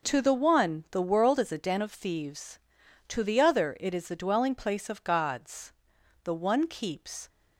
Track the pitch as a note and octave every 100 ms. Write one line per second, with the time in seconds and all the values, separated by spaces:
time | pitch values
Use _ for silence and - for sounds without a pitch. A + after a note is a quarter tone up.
0 | - C#4+ C4 C4 D4+ D#4+ F3+ D#3+ - F#3+
1 | F3+ G#3+ A#3 C#4 G#3+ D3+ F#3 F#3+ G#3 -
2 | F#3 E3 C#3+ D3 - - _ _ _ _
3 | _ - G#3 A3 D#4 C4 D#3 - F#3 F3
4 | E3+ E3+ F#3 G#3+ C4 B3+ G#3+ G3+ - G#3+
5 | - E3+ D3+ B2 - - - _ _ _
6 | _ _ - E3 F3+ A#3+ E4 - G#3 D3
7 | - - - _ _